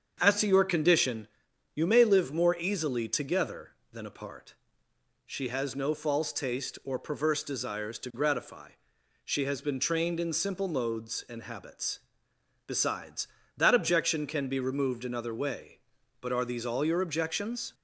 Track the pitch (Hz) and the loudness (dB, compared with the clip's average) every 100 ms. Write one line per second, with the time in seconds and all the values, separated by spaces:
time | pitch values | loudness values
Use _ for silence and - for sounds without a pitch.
0 | _ - 185 202 208 190 190 170 156 170 | _ 4 4 6 4 4 6 2 4 4
1 | 131 113 104 _ _ _ _ - 170 233 | 2 -4 -10 _ _ _ _ -2 4 6
2 | 226 196 151 156 175 175 175 196 151 123 | 8 6 4 2 2 2 -2 -2 0 -2
3 | 113 - 139 185 156 85 78 _ _ 117 | -2 -4 0 0 0 -4 -12 _ _ -10
4 | 107 - 104 71 - - _ _ _ _ | -10 -10 -10 -10 -18 -20 _ _ _ _
5 | _ _ - - 127 127 139 131 139 151 | _ _ -14 -6 -4 -2 -4 -2 -2 0
6 | 151 143 156 - 135 127 - - - 131 | 0 0 0 -2 -2 -2 -6 -8 -6 -6
7 | - 127 156 147 - 127 117 104 107 - | -4 0 2 0 -2 -4 -4 -4 -6 -6
8 | 127 117 147 135 - 78 73 - _ _ | -10 0 0 0 -4 -16 -18 -20 _ _
9 | _ _ - - 139 139 147 135 - 165 | _ _ -4 -2 0 -2 -2 -2 0 0
10 | 170 170 170 151 196 185 190 147 117 113 | 0 0 -2 -2 -2 -2 0 0 0 -2
11 | 113 - - 117 117 107 78 - - - | -4 -10 -8 -12 -8 -10 -12 -8 -8 -8
12 | _ _ _ _ _ _ - 131 139 98 | _ _ _ _ _ _ -6 -2 0 -2
13 | 80 78 - _ _ - 165 233 156 170 | -8 -10 -12 _ _ 2 4 4 4 2
14 | - 156 147 151 135 135 131 135 135 117 | 2 -2 -2 -2 0 0 0 0 0 0
15 | 123 123 117 113 143 101 76 - _ _ | -4 -4 -4 -2 -2 -4 -10 -20 _ _
16 | _ _ 127 123 120 120 117 123 160 170 | _ _ -2 0 0 -2 -2 0 2 2
17 | 180 147 160 - 208 240 - _ | 0 -2 -2 -2 -4 -6 -8 _